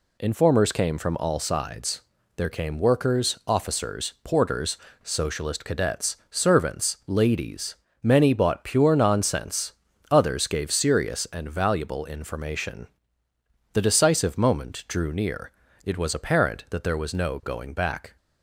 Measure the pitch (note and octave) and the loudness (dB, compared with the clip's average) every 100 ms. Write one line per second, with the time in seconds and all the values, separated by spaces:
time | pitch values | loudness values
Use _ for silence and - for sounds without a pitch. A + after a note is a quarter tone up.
0 | _ _ A2 A2+ E3 A#2+ G#2 - F2 D#2 | _ _ -4 4 6 6 4 2 0 0
1 | F2 E2 D#2+ D2+ - D#2 A#1+ A1+ - - | -2 -2 -2 -2 -2 -4 -4 -8 -8 -8
2 | _ _ _ - E2+ - D#2+ D2+ A2 B2 | _ _ _ -6 -4 -4 -6 0 2 2
3 | C3 B2 B2 - - G#2+ - - G#1+ G1+ | 2 0 0 -4 -2 -2 -2 -6 -6 -8
4 | - _ - D#3+ B2+ B1+ D#2+ - - _ | -10 _ -2 0 2 0 -4 -6 -14 _
5 | - - D2+ - D2+ D2 - E2+ F2+ - | -6 -4 -2 -4 -6 -6 -6 -2 -2 -2
6 | - - _ - F3 F3 E2 - - - | -6 -6 _ -2 4 4 4 -4 -6 -6
7 | - G2+ A2+ G#2 A#1+ G1+ - - _ _ | -4 2 2 2 -4 -8 -12 -12 _ _
8 | A2+ C3+ D3 A2+ F2+ D2+ - C3 D3 D#3 | 4 6 6 4 2 2 -2 2 4 6
9 | G#2 G#2 G2 - - - - _ _ _ | 4 4 0 -4 -6 -6 -8 _ _ _
10 | _ D3 F#2 C2 - D#2 D2 - C#3+ B2 | _ 4 4 -2 -2 -2 -2 0 4 2
11 | A1+ - - E2+ D2+ E2 G2 F#2+ C#2+ C#2 | 2 -6 -8 -8 -6 -2 0 0 -2 -8
12 | C2+ D2+ D#2+ D#2 D2+ D2+ - A1 - _ | -8 -10 -10 -8 -6 -6 -8 -12 -18 _
13 | _ _ _ _ _ _ _ - G#2 - | _ _ _ _ _ _ _ 0 2 4
14 | D#3 D#3+ F2+ E2 B2 E2 B1+ - - F2 | 4 4 0 2 0 0 -6 -14 -6 -4
15 | D#2+ D#2+ G2+ A#1 - _ _ _ - F2+ | -2 -2 -4 -6 -12 _ _ _ -6 -2
16 | E2 - - D#3+ E2+ G#1+ - E2+ F2+ D#2+ | -2 -4 0 2 2 -2 -8 -6 -2 -2
17 | D2+ F2 F2 C#2 - A#1+ C2+ D#2 F2 - | -4 -2 -4 -4 -8 -8 -8 -4 -4 -4
18 | - _ _ _ | -14 _ _ _